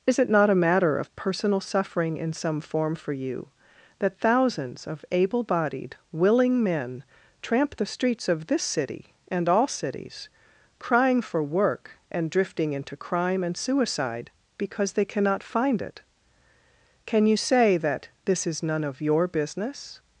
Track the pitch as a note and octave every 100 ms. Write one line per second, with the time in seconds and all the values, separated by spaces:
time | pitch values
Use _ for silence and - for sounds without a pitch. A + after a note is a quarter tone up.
0 | - B3+ A3+ G#3 G#3 F#3 E3 F#3 F3 C3+
1 | C#3+ - G3 F3+ G#3 G3 - G3 G3 F#3
2 | E3 D#3+ D#3+ D#3 E3+ D3+ - D#3+ D#3 D#3+
3 | - C#3 C3 A#2+ - _ _ - - _
4 | F#3+ _ A3+ B3 C4 - B2+ B2+ - D#3
5 | - F3+ F#3 A#3+ A3+ F3 D3+ - C3 -
6 | _ D#3+ F#3+ A#3+ B3+ B3+ G#3 D#3+ B2 B2+
7 | - _ _ _ - A#3 C#4+ - G3+ -
8 | B3+ A#3 - D#3+ D#3+ D4+ - - C#3 -
9 | - _ _ F3+ E3+ F#3+ C4+ - D3 -
10 | - - - _ _ _ _ _ - A#3+
11 | C4 B3+ - E3 D3 E3+ G3+ B2 - -
12 | _ F3 D#3+ F#3 F#3 - D#3 C#3 C#3 D3
13 | - F3 F3+ F#3+ F3 F3+ - C#4 A#3+ -
14 | C3 A#2 - _ _ - G3 - G3+ -
15 | G3 G#3 G3+ G3 - A3+ C#4 A3 - -
16 | _ _ _ _ _ _ _ _ _ _
17 | - A3 G#3+ G#3+ - B3+ A3+ F3 D#3 C#3
18 | - _ - F3+ F3 D3+ D#3 D#3 D3 C3+
19 | D3+ D3+ F3+ D#3 D3 - A3+ C#4+ - -
20 | _ _